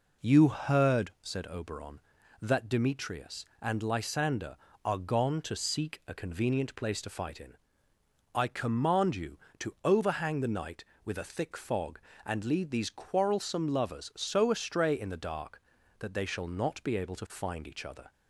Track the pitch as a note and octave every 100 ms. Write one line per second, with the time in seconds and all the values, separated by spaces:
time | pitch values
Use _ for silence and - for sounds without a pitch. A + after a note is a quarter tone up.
0 | _ _ A2+ C#3+ D3+ - - C#3 C#3 B2
1 | G2+ _ - F#2+ D2 F2 E2+ D2 D2 C#2+
2 | _ _ _ - A2 B2+ A2 A#2+ B2 C3+
3 | - E2 - - - _ A#2 A2 A2 A2+
4 | - D3+ D3+ B2 D2+ C2 - - G#2+ G2
5 | F2+ A#2+ C3 D#3 - G2+ - - D#3 -
6 | - - F#2 E2+ A#2+ C3 C3 - A2+ G#2
7 | - - E2+ D2 C2 - _ _ _ _
8 | _ _ _ A#2+ B2 - A#2+ A#2 D3+ F#3
9 | G3 G2+ D2 C#2+ - _ - - D3+ G#3
10 | G3 - D#3+ D3+ C3 G2+ D#2 F2 - _
11 | - F#2+ F2+ - D#3+ - - A2 D#2+ D#2
12 | - - - A2 A2 E3 E3+ A#2+ G#2 -
13 | - F#3 G3 G#3 - F3 D#3+ C#3 A2 C#2+
14 | - - - G3 A#3 A3 - E3+ D#3+ D3
15 | G2 F2 E2+ D#2 D#2 - _ _ _ _
16 | G2 G2 G2 - F2 F2+ B2 - C#3 G#2+
17 | F2+ F2+ F#2+ - F#2 E2+ D2 - C#2+ B1
18 | - _